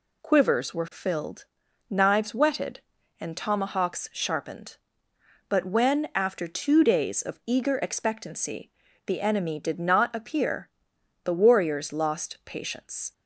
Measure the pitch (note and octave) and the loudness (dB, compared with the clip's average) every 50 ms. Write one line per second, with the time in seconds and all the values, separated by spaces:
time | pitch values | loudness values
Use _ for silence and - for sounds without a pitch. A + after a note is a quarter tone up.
0 | _ _ _ _ - - D4+ D4+ A#3+ F3+ D3 A#2+ C3+ - - E3 E3 D#3+ - - | _ _ _ _ 0 4 6 6 6 6 2 0 -2 -4 -6 -6 -6 -6 -8 -6
1 | - F#3+ E3+ D3+ D3+ D#2 E2 - - _ _ _ _ _ _ _ _ _ - F#3+ | -4 -4 -2 -2 -4 -8 -12 -14 -20 _ _ _ _ _ _ _ _ _ 2 2
2 | F#3+ G3 G3+ G#3+ A3 - - A3 C#4+ D4+ D4 - - - - - _ _ _ _ | 4 4 4 2 0 -2 0 2 2 2 2 -2 -8 -8 -8 -12 _ _ _ _
3 | _ _ _ _ - E3+ D#3+ - - G#3+ G#3 G3+ G3 G3+ - F#3+ F3+ F3 - - | _ _ _ _ -10 -10 -8 -8 -4 -2 -2 -2 -2 -4 -2 -2 -2 -2 -4 -8
4 | - - - - - - E3+ - - - F#2 - - - - _ _ _ _ _ | -12 -10 -8 -8 -4 -2 -2 -4 -4 -8 -14 -14 -14 -18 -20 _ _ _ _ _
5 | _ _ _ _ _ _ _ _ _ _ G3+ F#3+ F3+ F#3+ F3+ A3+ A#3+ C4 C#4+ D4 | _ _ _ _ _ _ _ _ _ _ 0 0 0 2 2 2 4 4 2 2
6 | D4+ - _ F#3+ F#3+ F#3+ - - F3 E3+ _ - - - D4 D#4+ D4+ B3+ G3 D#3+ | -2 -2 _ -4 -4 -4 -4 -6 -8 -6 _ -6 2 4 6 6 8 6 4 4
7 | C3+ F#2 G2+ - - - - _ _ - A#3+ C4 A#3+ C#4 C#4 - - - - - | 2 -2 -4 -6 -6 -8 -10 _ _ -2 -2 0 0 0 -2 -2 -4 -6 -6 -4
8 | - A3 A3 A3 - E3 - - - - B2 - - _ _ _ _ _ _ _ | -4 -4 -4 -4 -12 -12 -8 -8 -8 -6 -8 -10 -12 _ _ _ _ _ _ _
9 | _ - F#3 - - G#3+ G#3+ G#3 F3 E3 D#3 D3+ E3 E3 D3+ - E3+ F3+ F3+ G3 | _ -4 -4 -2 0 0 0 0 0 -2 -4 -4 -4 -4 -4 -2 2 4 4 4
10 | A#3 A#3 - A3 G#3+ - - D#4 A#3 - - C#3 F3+ _ _ _ _ _ _ _ | 4 0 -2 -10 -10 -4 -2 0 0 0 -2 -6 -8 _ _ _ _ _ _ _
11 | _ _ _ _ _ F3+ F3 E3+ G3+ A#3 B3 G#3+ F3 D#3 D3 C#3+ - - D3 D3+ | _ _ _ _ _ -4 2 6 6 8 8 6 4 0 -2 -4 -6 -6 -2 -2
12 | D#3 D3+ D#3 E3 - - - _ _ - - - - - - - _ - - - | 0 0 -2 -4 -8 -12 -14 _ _ -12 -10 -8 -8 -8 -10 -10 _ -16 -14 -12
13 | - - _ _ _ | -12 -12 _ _ _